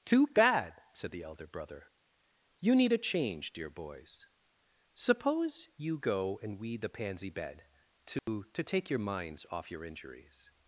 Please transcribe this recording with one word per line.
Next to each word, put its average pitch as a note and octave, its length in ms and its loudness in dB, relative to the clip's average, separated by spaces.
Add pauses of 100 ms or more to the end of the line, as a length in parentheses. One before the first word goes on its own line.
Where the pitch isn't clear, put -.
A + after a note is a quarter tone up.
"Too C4+ 220 8
bad!" G#3 460 6 (200)
said - 180 -4
the E2+ 120 -8
elder D#2 240 -12
brother. D2+ 440 -10 (680)
"You A3+ 160 4
need B3+ 160 6
a A#3 60 6
change, A#2+ 560 -2
dear D#2 160 -8
boys; D2 580 -12 (680)
suppose D4 800 0
you D#3 220 -2
go G2 400 0
and G#2 200 -8
weed A2+ 240 -6
the G#2+ 80 -4
pansy G2 400 -6
bed, D2+ 360 -8 (420)
to A2 460 -4
to E3+ 100 -4
take F#3 260 -2
your C3 100 0
minds F#2 520 -4
off E2+ 200 -6
your E2 120 -8
injuries." C#2 680 -14 (160)